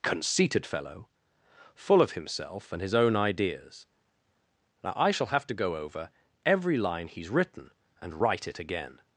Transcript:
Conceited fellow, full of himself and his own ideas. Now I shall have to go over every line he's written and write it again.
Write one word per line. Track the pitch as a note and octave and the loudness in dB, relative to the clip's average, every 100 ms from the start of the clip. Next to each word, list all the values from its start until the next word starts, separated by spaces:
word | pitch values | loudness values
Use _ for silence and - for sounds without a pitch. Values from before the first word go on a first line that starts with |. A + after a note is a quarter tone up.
Conceited | - F2 - - F#3 - | -2 -2 -2 2 2 2
fellow, | - D2+ C#2+ - - _ _ _ _ - - | -2 -6 -6 -14 -18 _ _ _ _ -20 -20
full | _ - G3 | _ 4 6
of | - | 6
himself | - D#2 - D2+ F#2+ - | 0 -8 -10 -8 -12 -10
and | E2 | -6
his | F#2+ | 2
own | A2+ A#2 | 4 6
ideas. | G#2+ G#2 F#2 F#2+ C#2+ C#2 - - _ _ _ _ _ _ _ _ _ | 4 2 2 -2 -2 -14 -20 -20 _ _ _ _ _ _ _ _ _
Now | F#2 | -8
I | G#2 F3 | 0 0
shall | G3+ A#2+ | 2 0
have | C#3 - | 0 -2
to | |
go | G#2+ F#2+ | -2 -2
over | D#2+ D2+ D#2 E2 _ _ _ | -2 -6 -10 -12 _ _ _
every | - F#3+ F3+ C#3 | 2 2 2 0
line | F#2+ E2+ E2+ | 0 -2 -8
he's | - E2 | -10 -2
written | C#3 - - C#2 _ _ _ | 0 0 -6 -20 _ _ _
and | F2 D#2+ | -12 0
write | A2+ F#2+ - | 0 0 -6
it | - | -10
again. | D#2+ F2 C2+ C2 _ | -6 -6 -6 -14 _